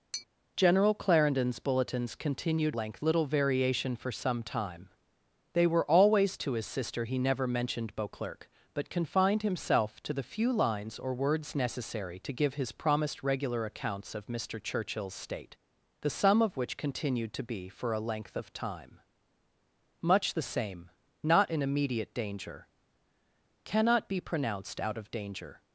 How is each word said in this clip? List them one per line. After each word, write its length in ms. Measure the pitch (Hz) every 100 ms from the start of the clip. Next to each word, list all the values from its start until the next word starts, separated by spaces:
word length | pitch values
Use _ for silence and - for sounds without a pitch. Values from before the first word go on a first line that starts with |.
| _ - - _ _ -
General 380 | 180 185 208
Clarendon's 640 | 208 - 165 151 135 123 120
bulletins 560 | 143 131 127 127 120
continued 640 | - 151 135 165 160 156 120
length 300 | 110 -
little 240 | 156 165
variation 720 | 147 143 139 131 127 127 131 120
for 160 | 131
some 300 | - 135 120
time; 480 | 113 127 98 87 90 _ _ _ _ _ _
they 120 | 175 175
were 240 | 165 -
always 460 | 170 208 208 196 -
to 160 | -
his 140 | 117 -
sister 400 | - 123 - 113
he 100 | 127
never 300 | 131 131 127
mentioned 500 | 123 123 - 113 -
Beauclerc, 500 | 104 - 101 85 - _ _
but 160 | - 143
confined 500 | 175 170 190 190 214
himself 640 | 214 185 - 131 107 -
to 100 | -
the 100 | 135
few 300 | 123 - 240
lines 460 | 233 127 104 104 -
or 160 | 131
words 400 | 127 139 160 147
necessary 640 | 147 123 - - 113 92 90
to 140 | -
give 220 | 127 147
his 180 | 147 131
promised 500 | - 156 147 151 -
regular 420 | 135 135 131 120
accounts 500 | 110 - 120 98 -
of 140 | 107 104
Mister 300 | 117 - 110
Churchill's 560 | - 120 107 110 98
state, 420 | - - 87 - - _ _ _ _
the 80 | 147
sum 320 | - 196 220
of 160 | 220 131
which 180 | 123 -
continued 560 | 143 - 143 123 113
to 100 | -
be 280 | 120 107 92
for 240 | - 120
a 120 | 110 113
length 300 | 110 107 120
of 160 | -
time: 480 | - 110 87 65 - _ _ _ _ _ _ _ _ _ _
"Much 320 | 165 196 -
the 100 | -
same." 460 | - 139 107 92 85 _ _ _
"Not 260 | 156 170 202
in 140 | 160
immediate 500 | 139 143 139 117 104
danger." 560 | - 107 101 - 76 - _ _ _ _ _ _ _ _ _
"Cannot 460 | - 214 226 240 -
be 100 | 190
pronounced 580 | - 156 127 98 92 -
out 200 | 107 113
of 120 | 104
danger." 520 | 110 101 98 80 - _